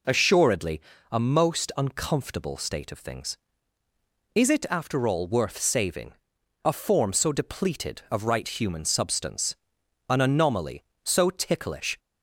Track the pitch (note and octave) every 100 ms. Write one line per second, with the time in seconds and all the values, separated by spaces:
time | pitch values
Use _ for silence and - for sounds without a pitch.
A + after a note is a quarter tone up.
0 | - B2+ - F3+ C#3+ F#2 D#2+ D#2+ - -
1 | _ A#2 A#2+ D3+ E3+ D#3+ - - C#3 -
2 | - D3+ - - D2+ C#2 - D#2 C#2+ C#2+
3 | - C2 C2+ - _ _ _ _ _ _
4 | _ _ _ - B3+ D4+ - F3 - C#3+
5 | A#2+ F2 F2 A#2 G#2+ - - C3 F#2+ D2
6 | A1+ _ _ _ _ _ D#3 - - F#3
7 | G#2 - D#3+ C#3+ - - F#3+ D3+ - -
8 | - A2 A2 A2+ - - G#2 E2 D#2+ -
9 | F#2+ - C#2 G1+ - - _ _ _ _
10 | - C3 C3 C#3+ D#3 G#2 D2 C2+ _ _
11 | - - F3+ - - E3+ - C#2+ - -
12 | _ _